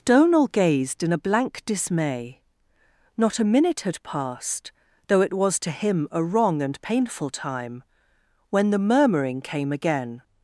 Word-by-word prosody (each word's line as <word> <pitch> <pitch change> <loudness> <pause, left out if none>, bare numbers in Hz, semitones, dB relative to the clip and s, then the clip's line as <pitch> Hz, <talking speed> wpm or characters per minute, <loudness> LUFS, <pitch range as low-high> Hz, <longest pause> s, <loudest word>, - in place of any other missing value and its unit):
Donal 295 +3 +6
gazed 155 - +1
in 170 0 +1
a - - +1
blank 220 +8 -1
dismay. 150 - -3 0.8
Not 225 +1 +1
a - - +3
minute 285 +10 +3
had 180 -4 -5
passed, 130 -5 -6 0.4
though 195 -2 +5
it 190 -1 +1
was 190 -2 +1
to 175 - -4
him 175 -4 -2
a 165 - -1
wrong 185 -4 +1
and 140 0 -5
painful 235 - -2
time, 125 -2 -8 0.6
when 200 +1 +2
the 205 - +2
murmuring 195 - +2
came 145 -2 -4
again. 135 -5 -3
175 Hz, 150 wpm, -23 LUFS, 140-220 Hz, 0.8 s, Donal